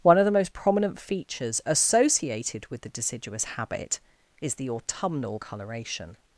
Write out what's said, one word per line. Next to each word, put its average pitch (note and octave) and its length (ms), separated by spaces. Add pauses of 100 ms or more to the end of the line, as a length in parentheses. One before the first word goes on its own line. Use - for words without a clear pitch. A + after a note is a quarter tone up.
One F3 140
of G3 80
the G#3 60
most G3 200
prominent G3+ 480
features - 640
associated D#3 1080
with B2 100
the - 80
deciduous A2+ 540
habit - 560 (420)
is D3 140
the C3 140
autumnal B2 680
coloration. G#2+ 760 (240)